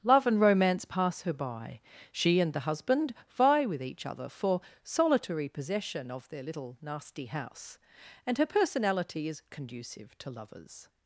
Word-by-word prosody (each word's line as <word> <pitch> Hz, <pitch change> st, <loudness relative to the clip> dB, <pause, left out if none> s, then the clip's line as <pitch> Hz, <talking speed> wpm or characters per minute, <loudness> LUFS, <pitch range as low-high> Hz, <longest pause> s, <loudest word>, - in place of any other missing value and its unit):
Love 265 Hz, +3 st, +7 dB
and 220 Hz, -3 st, +4 dB
Romance 190 Hz, -3 st, +6 dB
pass 180 Hz, -1 st, -1 dB
her 170 Hz, -3 st, -1 dB
by. 120 Hz, -6 st, -8 dB, 0.3 s
She 175 Hz, +1 st, +4 dB
and 170 Hz, -4 st, +2 dB
the 150 Hz, -, -3 dB
husband 245 Hz, -, 0 dB, 0.2 s
vie 280 Hz, +2 st, +5 dB
with 150 Hz, -, -4 dB
each 130 Hz, -, -8 dB
other 130 Hz, -, -8 dB
for 190 Hz, -3 st, 0 dB, 0.2 s
solitary 250 Hz, -, +1 dB
possession 145 Hz, -1 st, -5 dB
of 125 Hz, 0 st, -10 dB
their 150 Hz, -3 st, -10 dB
little 135 Hz, -4 st, -9 dB
nasty 150 Hz, -2 st, -9 dB
house. 155 Hz, +4 st, -9 dB, 0.5 s
And 250 Hz, +1 st, -1 dB
her 305 Hz, -, +4 dB
personality 195 Hz, -, 0 dB
is 155 Hz, -2 st, -8 dB
conducive 120 Hz, -6 st, -12 dB
to 140 Hz, -, -11 dB
lovers. 110 Hz, -4 st, -15 dB
165 Hz, 155 wpm, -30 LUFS, 140-210 Hz, 0.5 s, Love